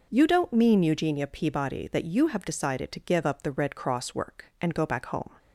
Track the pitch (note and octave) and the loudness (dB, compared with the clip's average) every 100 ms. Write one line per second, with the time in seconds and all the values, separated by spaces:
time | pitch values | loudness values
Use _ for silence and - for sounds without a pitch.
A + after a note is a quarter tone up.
0 | _ A3 D#4+ F4 F4 A3+ A#3 G#3 E3 D#3 | _ 2 4 4 2 4 6 6 4 2
1 | D#3+ C#3+ C#3+ - D#3 C#3+ C#3 - - D3 | 0 -2 -6 -2 -2 -2 -4 -6 -4 -4
2 | E3 G3+ D#4+ A3 - - C#3 C3 - - | -2 0 2 0 -6 -4 -4 -4 -6 -10
3 | - F3 D3+ C#3 D3+ C3+ C#3+ - - B2 | -2 0 0 -2 -6 -2 -4 -4 -4 -4
4 | - - - - - _ E3+ D#3+ D#3 A#2+ | -4 -8 -8 -10 -20 _ -2 0 -2 -2
5 | - - - - _ | -4 -8 -8 -16 _